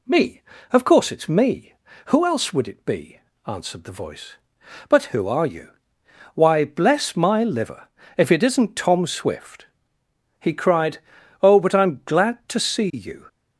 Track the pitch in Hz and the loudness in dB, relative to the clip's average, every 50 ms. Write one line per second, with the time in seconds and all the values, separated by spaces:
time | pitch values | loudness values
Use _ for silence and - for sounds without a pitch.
0 | _ 247 302 339 208 - - _ _ _ - - - _ - 254 247 - 339 269 | _ 0 0 0 0 0 -6 _ _ _ -20 -20 -8 _ 0 0 4 6 4 4
1 | - - 120 - - - 156 190 254 247 - - - _ _ _ _ _ - - | 4 0 -10 -10 -6 -2 0 2 2 0 -2 -6 -10 _ _ _ _ _ -20 -20
2 | _ - - 302 349 349 330 269 - - - 139 117 104 95 _ _ - 110 82 | _ 0 0 2 2 0 -2 -4 -4 -2 -2 -4 -4 -4 -10 _ _ -6 -6 -6
3 | 73 - - _ _ _ _ _ _ - 104 90 78 - - 92 85 - 90 - | -8 -18 -20 _ _ _ _ _ _ -12 -12 -10 -12 -14 -16 -14 -16 -16 -14 -12
4 | 92 78 76 - - - - _ _ _ _ _ _ - - - - _ 294 277 | -14 -14 -14 -16 -20 -20 -20 _ _ _ _ _ _ -20 -20 -20 -2 _ 0 0
5 | - - - 117 92 95 120 151 165 135 82 80 - - _ _ _ _ _ _ | 0 -2 -6 -4 -4 -2 -2 -2 -4 -4 -6 -12 -20 -20 _ _ _ _ _ _
6 | _ _ _ _ - - _ - 160 160 160 156 151 147 - - 170 233 294 294 | _ _ _ _ -20 -14 _ 2 4 4 4 2 0 -2 -2 0 2 2 2 2
7 | - - - 175 165 185 220 214 233 226 151 113 107 - - - - _ _ _ | -2 -6 -2 0 0 2 2 0 -2 -2 -2 -4 -6 -6 -10 -20 -20 _ _ _
8 | - - _ - 170 - 175 151 220 262 254 - 233 185 - - - 180 180 175 | -20 -10 _ 0 2 4 4 2 2 0 2 0 0 0 -2 -4 2 2 2 2
9 | 180 143 - - - 123 - - - - - - - _ _ _ _ _ _ _ | 0 -4 -6 -4 -4 -4 -4 -4 -12 -20 -20 -20 -20 _ _ _ _ _ _ _
10 | _ _ _ _ _ _ _ _ - 170 151 - - 190 175 165 160 156 - - | _ _ _ _ _ _ _ _ -6 -6 -6 0 0 0 2 2 0 -4 -6 -8
11 | _ _ - - _ _ _ _ - 196 202 202 165 185 202 196 196 185 143 127 | _ _ -20 -20 _ _ _ _ 4 6 6 6 4 2 2 2 2 2 -2 -6
12 | _ - 151 170 196 226 240 _ _ - - 240 - - - - 220 180 143 117 | _ -2 0 2 2 0 -2 _ _ -8 -6 -4 -4 -4 -2 -2 -4 -4 -4 -8
13 | 90 82 - - - - _ _ _ _ _ | -12 -14 -16 -16 -20 -20 _ _ _ _ _